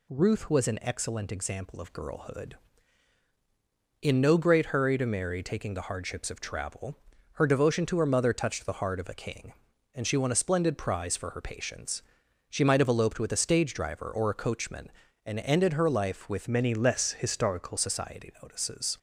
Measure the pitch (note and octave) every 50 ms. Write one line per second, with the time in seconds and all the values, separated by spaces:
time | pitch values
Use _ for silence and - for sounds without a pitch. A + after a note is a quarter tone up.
0 | _ _ C#3 B2+ F3 G#3+ A3 - - - D#3 C#3 A#2+ A#2+ A2 - - B2 - -
1 | - - A#2 A2 G#2 G2 G2+ G2 - - G2 F#2+ F#2+ - - - F2 - _ -
2 | D#2 C#2+ - - - - - - F#2 - - - _ _ _ _ _ _ _ _
3 | _ _ _ _ _ _ _ _ _ _ _ _ _ _ _ _ _ _ _ _
4 | - D3+ C3+ B2+ C3+ D3 E3 E3+ D#3 E3+ E3 D#3+ D3+ - - C#3 C3+ C3 C3+ B2+
5 | C3 A#2 G#2+ F#2+ F#2 F2 F2+ F2+ F#2 - A2+ G#2+ - G#2+ G2 F2+ - - G2 F#2
6 | F2 - - - - - E2 - - - - D2+ C#2+ D2+ - - - C3 D3 _
7 | _ - - - _ _ _ - D#3+ C#3 C#3 B2+ C#3+ E3 D#3 - F3 - F#3 E3+
8 | D#3 C#3+ C3 B2+ B2 B2 A2 - - A2 - - - - - - G#2 F#2+ F#2 F#2
9 | F2 - - - - - - - - - - _ _ _ _ _ _ _ _ B2+
10 | A#2 - - C#3 C3 B2+ A#2+ - - - F#3 F3+ F3 E3 D3 - - A#2+ F#2+ F2
11 | F2 F2+ - - - E2+ - - - - - - - - - - - - - -
12 | _ _ _ _ _ _ _ _ _ _ - - C#3 C3+ C3+ C3+ C#3+ B2 A#2+ A2+
13 | A2 A2 - - A2+ G#2 G#2+ - - - E3+ E3 E3 C3 - - F2 D2+ D#2+ -
14 | - - - A2 A2 G#2 G2 - - B2+ A2+ - - - - C#2+ - - - -
15 | _ _ _ _ _ A2+ G#2+ G#2+ - C#3 C#3+ F3+ F#3+ F#3 D3 D3+ E3+ D#3+ C3+ G#2+
16 | G2+ F#2+ F#2 - - - G2+ F#2+ - - A#2+ A#2+ B2 B2 A#2 G#2+ A#2 B2+ A2+ -
17 | - - - - - A2+ - - A#2+ G#2 F#2 F2 - - - - - G#2 - -
18 | F2+ - - - - - _ - - - - - - - - - - - - -